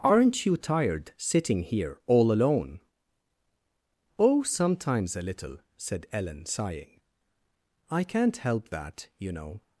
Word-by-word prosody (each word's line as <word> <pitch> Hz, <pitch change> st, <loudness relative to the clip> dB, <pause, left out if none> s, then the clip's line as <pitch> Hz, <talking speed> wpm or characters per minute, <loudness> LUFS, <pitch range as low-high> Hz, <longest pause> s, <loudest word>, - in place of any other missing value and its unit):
Aren't 240 Hz, +2 st, +6 dB
you 180 Hz, -3 st, +3 dB
tired 155 Hz, -, -1 dB
sitting 165 Hz, -, +1 dB
here 100 Hz, +3 st, -4 dB
all 120 Hz, -2 st, +6 dB
alone?" 115 Hz, -, +2 dB, 1.4 s
"Oh, 260 Hz, +7 st, +6 dB
sometimes 145 Hz, -, 0 dB
a 90 Hz, -, -6 dB
little," 90 Hz, -7 st, -9 dB, 0.2 s
said -, -, -7 dB
Ellen, 85 Hz, -6 st, -7 dB
sighing. 90 Hz, -9 st, -6 dB, 0.9 s
"I 165 Hz, +3 st, -1 dB
can't 225 Hz, +5 st, +1 dB
help 115 Hz, -, -3 dB
that, 80 Hz, -1 st, -10 dB
you 95 Hz, -1 st, -7 dB
know." 80 Hz, +4 st, -11 dB
115 Hz, 120 wpm, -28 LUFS, -, 1.4 s, Aren't